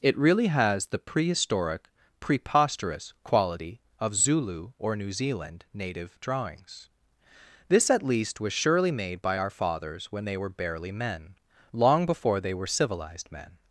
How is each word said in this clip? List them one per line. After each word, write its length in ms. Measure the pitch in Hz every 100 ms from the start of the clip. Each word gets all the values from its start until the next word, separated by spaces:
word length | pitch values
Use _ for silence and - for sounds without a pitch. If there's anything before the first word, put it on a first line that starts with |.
It 160 | 139 127
really 300 | 147 208 233
has 400 | 147 107 98 -
the 100 | -
prehistoric, 920 | - 156 165 175 - 101 85 82 _ _ _ _
preposterous 920 | - 139 - 147 147 - 95 76 - _
quality 580 | - 113 92 85 82 113 _ _
of 160 | 110
Zulu 560 | 101 135 156 113 85 98 -
or 160 | 107
New 160 | 107 101
Zealand 540 | 98 135 113 78 85 -
native 440 | 104 92 87 87 _
drawings. 680 | - 131 104 78 92 - - _ _ _ _ - - - _
This 200 | 196 254
at 100 | 247
least 400 | 135 117 110 -
was 100 | 107
surely 400 | - 151 175 185
made 300 | 131 92 90
by 180 | 92 95
our 140 | 98
fathers 540 | - 90 82 78 82
when 180 | - 101
they 140 | 104 95
were 120 | 98
barely 440 | 92 87 82 87
men; 420 | 104 120 85 82 98 _ _ _
long 320 | 117 120 156
before 340 | 175 165 120 98
they 140 | 95
were 140 | 92 92
civilized 640 | - 143 90 80 82 -
men. 260 | 80 76 87 _